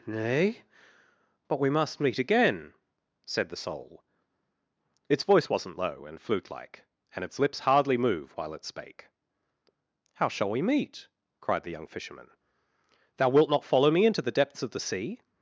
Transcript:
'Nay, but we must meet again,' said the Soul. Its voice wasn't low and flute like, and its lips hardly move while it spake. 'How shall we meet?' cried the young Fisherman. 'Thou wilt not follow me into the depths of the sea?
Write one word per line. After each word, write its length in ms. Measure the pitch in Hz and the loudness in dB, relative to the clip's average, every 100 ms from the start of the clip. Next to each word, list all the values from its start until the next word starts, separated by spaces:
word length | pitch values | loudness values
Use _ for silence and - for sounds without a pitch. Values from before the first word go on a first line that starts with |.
'Nay, 580 | - 110 110 135 196 240 _ _ - _ _ _ _ _ _ | -8 -4 -2 0 0 -2 _ _ -20 _ _ _ _ _ _
but 120 | 139 | 0
we 100 | 139 | 0
must 300 | 151 147 - | 0 -2 0
meet 200 | 143 113 | -2 0
again,' 560 | 131 226 214 92 76 _ _ _ _ _ - | 2 4 4 0 -12 _ _ _ _ _ -6
said 220 | - 87 | -4 -4
the 80 | 76 | -6
Soul. 460 | - 76 64 80 _ _ _ _ _ _ _ _ _ _ _ | -8 -8 -12 -20 _ _ _ _ _ _ _ _ _ _ _
Its 160 | 143 | -2
voice 260 | - 196 - | 4 4 4
wasn't 300 | 101 95 82 | -4 -4 -6
low 280 | 90 67 73 | -6 -6 -14
and 140 | 78 | -14
flute 300 | - 101 - | -4 -4 -4
like, 360 | 65 64 - _ _ _ - | -14 -14 -20 _ _ _ -12
and 80 | |
its 160 | 87 - | -10 -2
lips 200 | 139 - | -4 -2
hardly 380 | - 139 139 123 | 2 2 4 0
move 380 | 123 85 67 - | 0 -2 -6 -10
while 180 | 78 | -10
it 120 | 78 - | -10 -14
spake. 420 | - - - - _ _ _ _ _ _ _ _ _ _ - | -16 -18 -20 -20 _ _ _ _ _ _ _ _ _ _ -4
'How 120 | 135 | -4
shall 220 | - 101 | 0 -2
we 120 | 113 | 0
meet?' 460 | 190 285 - - - _ _ _ | 0 0 -2 -12 -20 _ _ _
cried 240 | - 90 | -4 -4
the 80 | 87 | -4
young 160 | 80 80 | -12 -12
Fisherman. 420 | 92 - 67 64 _ _ _ _ _ _ _ _ - | -12 -14 -18 -20 _ _ _ _ _ _ _ _ 0
'Thou 140 | 131 | 4
wilt 200 | 139 147 | 6 6
not 140 | 147 | 2
follow 260 | - 131 147 | 2 4 4
me 160 | 165 220 | 4 2
into 160 | 196 | 2
the 100 | 131 | -2
depths 300 | 123 139 - | 0 0 -2
of 100 | 127 | -8
the 80 | - | -8
sea? 420 | - 95 123 240 _ _ | -6 -6 -6 -10 _ _